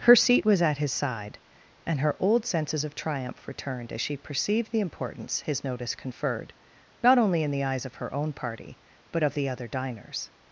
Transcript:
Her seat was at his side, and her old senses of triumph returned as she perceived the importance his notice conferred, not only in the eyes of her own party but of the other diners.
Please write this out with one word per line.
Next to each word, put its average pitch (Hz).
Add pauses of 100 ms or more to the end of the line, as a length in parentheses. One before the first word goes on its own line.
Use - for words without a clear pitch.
Her 240
seat 247
was 196
at 151
his 147
side, 110 (460)
and 143
her 147
old 220
senses 156
of 147
triumph 135
returned 127
as 113
she -
perceived 208
the 226
importance -
his -
notice 123
conferred, - (480)
not 254
only 185
in 147
the 139
eyes 135
of 156
her -
own 147
party - (340)
but 165
of 143
the 139
other 123
diners. 127 (220)